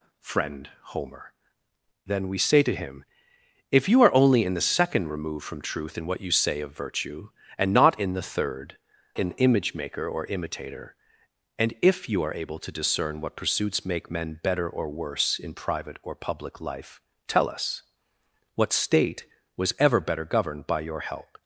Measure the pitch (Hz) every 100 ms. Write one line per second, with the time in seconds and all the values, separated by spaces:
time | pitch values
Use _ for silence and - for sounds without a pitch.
0 | _ _ - - 73 71 - - - 80
1 | 67 67 - _ _ _ _ _ _ _
2 | - 101 95 95 - 147 135 90 76 69
3 | - _ _ _ _ _ _ 135 151 254
4 | 233 131 135 127 92 90 - - 175 113
5 | 80 76 78 76 - 76 - 85 78 -
6 | 80 92 92 - - 73 71 73 69 -
7 | 71 76 - _ - - 98 107 151 -
8 | 98 92 - - 73 65 71 - _ _
9 | _ - 92 - 127 113 - 82 71 -
10 | 82 80 - 95 82 - 67 65 - _
11 | _ _ _ _ _ - 117 - 175 185
12 | - 98 78 85 78 78 - 78 76 -
13 | 78 76 76 - 80 - 104 - 92 85
14 | - 85 82 78 98 90 85 - 80 76
15 | 76 - - - 80 78 - 80 78 -
16 | 87 76 - 78 73 - 80 67 - -
17 | _ _ - - 71 - - - _ _
18 | _ _ _ _ _ - 110 - - 156
19 | 85 - - _ _ - 92 - 143 120
20 | 80 80 80 117 90 73 73 80 80 80
21 | - 69 - -